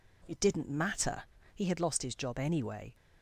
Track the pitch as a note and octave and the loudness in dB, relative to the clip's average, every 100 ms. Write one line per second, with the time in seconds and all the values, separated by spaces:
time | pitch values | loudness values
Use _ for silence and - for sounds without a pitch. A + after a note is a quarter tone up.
0 | - - - E3 G3+ E3+ C#3 C#3+ F#3 - | -20 -20 -12 4 4 4 -2 0 0 0
1 | - - - - - - F#3 F3 E3+ - | -2 -2 -12 -20 -20 -4 0 2 2 0
2 | B2+ - C3 A#2+ C#3+ E3 G#2+ G#2 G2+ - | -2 -4 -4 -2 2 2 0 -6 -10 -16
3 | - - | -20 -20